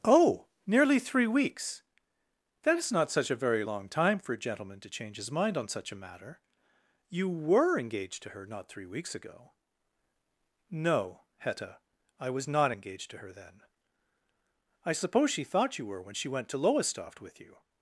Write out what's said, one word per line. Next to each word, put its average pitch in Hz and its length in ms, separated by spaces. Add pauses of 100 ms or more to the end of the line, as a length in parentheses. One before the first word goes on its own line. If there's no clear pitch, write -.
"Oh; 269 440 (180)
nearly 269 320
three 247 300
weeks! - 560 (800)
That 330 140
is 339 140
not 160 200
such 143 180
a 135 60
very 117 280
long 101 280
time 185 300
for - 120
a 113 80
gentleman 98 420
to 104 80
change 107 280
his 110 140
mind 180 260
on 117 100
such - 240
a 101 80
matter. 95 420 (680)
You 185 180
were 185 500
engaged 107 460
to 104 60
her, 98 160
not 101 240
three 98 160
weeks 107 280
ago." 110 420 (1160)
"No, 156 540 (140)
Hetta, - 420 (360)
I 131 120
was 131 180
not 147 240
engaged 98 420
to - 60
her 95 140
then." 92 320 (1200)
"I 170 60
suppose 240 400
she 147 120
thought 240 360
you 107 80
were 95 140
when 98 120
she - 140
went 127 220
to 135 100
Lowestoft 175 600
with - 200
you." - 180 (240)